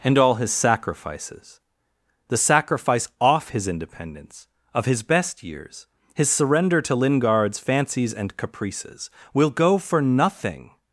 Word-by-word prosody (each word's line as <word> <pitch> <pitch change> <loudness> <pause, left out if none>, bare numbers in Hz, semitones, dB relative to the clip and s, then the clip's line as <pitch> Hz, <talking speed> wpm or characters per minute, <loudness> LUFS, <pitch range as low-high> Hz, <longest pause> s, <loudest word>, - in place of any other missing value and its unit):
And 135 +1 +3
all 130 -2 +6
his 115 -1 -3
sacrifices, - - -3 0.7
the - - -2
sacrifice - - +2
off - - +3
his 100 -2 -5
independence, 80 -3 -11 0.3
of - - -2
his 125 -3 0
best 165 +5 0
years, 75 -4 -15 0.3
his 150 -3 +2
surrender 155 +4 +3
to 135 - -2
Lingard's 115 -6 +1
fancies 130 -3 -1
and 100 -3 -8
caprices, - - -9 0.2
will 150 +2 +3
go 170 +7 +3
for 185 -4 -1
nothing! 125 - -1
130 Hz, 130 wpm, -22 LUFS, 105-150 Hz, 0.7 s, all